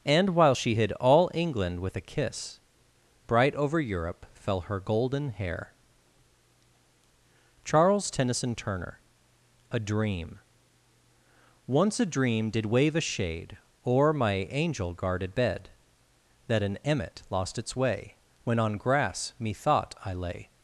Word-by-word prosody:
And, 170 +7 +5
while 165 -6 +7
she 115 -2 0
hid 110 -2 +2
all 150 +8 +6
England 100 - -2
with 95 0 -6
a - - -5
kiss, - - -5 0.7
Bright 120 +5 +4
over 145 +4 +1
Europe 90 - -5
fell 95 -3 -3
her 95 +3 -5
golden 130 +8 -1
hair! 95 -7 -7 1.9
CHARLES 190 +6 +4
TENNYSON 125 -2 -1
TURNER. 95 -7 -7 0.7
A 120 - -1
DREAM. 105 -5 -3 1.3
Once 185 - +2
a 240 - +4
dream 120 - 0
did 110 0 -2
wave 135 +9 +3
a 165 - +2
shade 85 - -4 0.3
O'er 140 +5 +5
my 100 -8 0
angel 135 - -2
guarded 95 +1 -4
bed, 125 +1 -1 0.8
That 110 -2 +2
an 100 -1 -3
emmet 140 -10 -2
lost 95 +3 -3
its 120 +1 -6
way 125 -6 -1 0.3
When 115 -1 0
on 110 -2 +1
grass 130 +8 0
methought 115 +7 0
I 95 - -6
lay. 90 -1 -8
115 Hz, 130 wpm, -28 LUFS, 100-145 Hz, 1.9 s, while